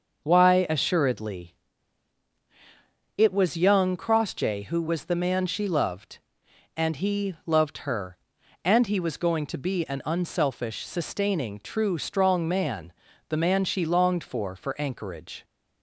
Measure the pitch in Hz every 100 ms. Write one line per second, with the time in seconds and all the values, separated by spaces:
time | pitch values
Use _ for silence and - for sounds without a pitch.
0 | _ _ 147 180 185 185 180 156 - 175
1 | 139 113 107 92 87 _ _ _ _ _
2 | _ _ _ _ _ _ - - _ _
3 | _ - 214 185 180 165 180 202 185 185
4 | - 226 220 - 120 101 98 170 160 160
5 | - 175 180 185 185 - 202 160 104 90
6 | - - _ _ _ _ _ - 160 139
7 | 202 202 202 160 - 156 156 - - 113
8 | 92 - _ _ _ _ 175 226 202 202
9 | 170 - 170 160 147 151 156 190 - 139
10 | - 175 175 - 143 - 113 - - 180
11 | - - 202 185 117 104 - 220 214 165
12 | - 196 190 180 160 185 160 98 85 _
13 | _ _ _ 160 170 190 185 196 160 175
14 | 180 180 - 120 98 95 139 - 147 123
15 | 101 82 82 - _ _ _ _